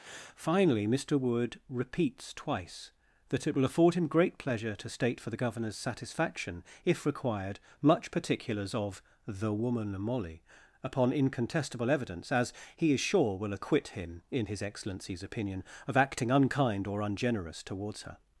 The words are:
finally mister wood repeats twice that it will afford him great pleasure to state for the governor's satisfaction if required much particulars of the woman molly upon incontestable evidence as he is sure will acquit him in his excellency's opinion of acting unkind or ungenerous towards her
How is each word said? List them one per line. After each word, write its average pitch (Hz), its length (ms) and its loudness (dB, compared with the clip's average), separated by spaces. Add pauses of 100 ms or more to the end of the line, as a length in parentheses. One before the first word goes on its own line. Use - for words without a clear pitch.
(340)
finally 160 520 4
mister 135 300 2
wood 120 420 0 (100)
repeats 131 640 -2
twice - 580 -6 (380)
that 127 160 -2
it 160 80 2
will 135 120 4
afford 165 280 6
him 170 140 0
great 165 320 2
pleasure 113 380 -2
to - 120 -12
state 123 300 0
for - 100 -8
the 113 80 -4
governor's 113 400 -2
satisfaction 117 880 -6 (200)
if 170 220 0
required 104 540 -2 (220)
much 147 280 4
particulars 107 640 -2
of 104 300 -4 (240)
the 107 260 -2
woman 107 480 -2
molly 101 400 -4 (400)
upon 131 320 2
incontestable 135 760 0
evidence 110 400 -2
as 123 200 2 (240)
he 156 180 4
is 120 60 4
sure 120 380 4
will 101 160 -2
acquit - 360 0
him 85 420 -8
in 117 160 -2
his 104 160 -4
excellency's 98 580 -8
opinion 98 420 -6 (240)
of 113 80 -4
acting 127 360 2
unkind 127 560 4
or 101 140 -2
ungenerous 104 600 -2
towards 104 400 -8
her 78 160 -14 (220)